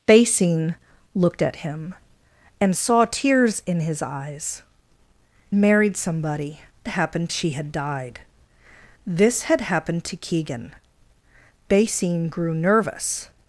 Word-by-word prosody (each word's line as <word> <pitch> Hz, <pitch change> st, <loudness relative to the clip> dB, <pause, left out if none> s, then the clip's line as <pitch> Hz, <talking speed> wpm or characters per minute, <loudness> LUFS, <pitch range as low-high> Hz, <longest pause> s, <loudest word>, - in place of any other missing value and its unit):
Basine 190 Hz, -8 st, +6 dB, 0.4 s
looked 175 Hz, -3 st, +1 dB
at -, -, 0 dB
him 160 Hz, +3 st, -9 dB, 0.6 s
and 195 Hz, -4 st, +2 dB
saw 235 Hz, +1 st, +5 dB
tears 245 Hz, -2 st, +2 dB
in 175 Hz, -2 st, -1 dB
his 160 Hz, -1 st, -4 dB
eyes. 145 Hz, +2 st, -7 dB, 0.9 s
Married 210 Hz, -1 st, +5 dB
somebody 155 Hz, -3 st, -4 dB, 0.3 s
happened 170 Hz, -4 st, -2 dB
she 175 Hz, -2 st, -1 dB
had 150 Hz, +1 st, -8 dB
died. 140 Hz, -6 st, -6 dB, 0.9 s
This 210 Hz, +5 st, +3 dB
had 325 Hz, 0 st, +2 dB
happened 170 Hz, -1 st, -2 dB
to 190 Hz, -, -6 dB
Keegan. 155 Hz, -8 st, -6 dB, 1.0 s
Basine 185 Hz, -5 st, +2 dB
grew 165 Hz, -1 st, -3 dB
nervous. 195 Hz, +6 st, 0 dB
170 Hz, 105 wpm, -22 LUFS, 160-205 Hz, 1.0 s, Basine